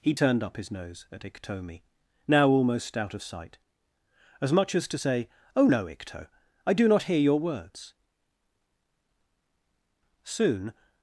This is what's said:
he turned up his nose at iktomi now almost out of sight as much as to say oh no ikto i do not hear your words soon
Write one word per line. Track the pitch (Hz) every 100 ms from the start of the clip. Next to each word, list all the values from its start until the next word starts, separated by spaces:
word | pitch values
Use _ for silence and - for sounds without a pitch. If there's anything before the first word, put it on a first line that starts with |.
he | 156
turned | 151 139 120
up | 104 -
his | 95
nose | 98 87 87 -
at | 95
iktomi | 98 - - 98 90 85 _ _ _ _ -
now | 147 139
almost | 135 123 120 - 120
out | 104
of | 104
sight | - 90 82 - _ _ _ _ _ _ _ _
as | 131
much | 175 190
as | 180 -
to |
say | 143 143 123 117 _ _ -
oh |
no | 277 120 90
ikto | - - 78 78 _ _ _ -
i |
do | 196 226
not | 208
hear | - 165
your | 143 147
words | 170 127 82 - - _ _ _ _ _ _ _ _ _ _ _ _ _ _ _ _ _ _ _ _ _ _ _
soon | - - 214 101 101 - _ _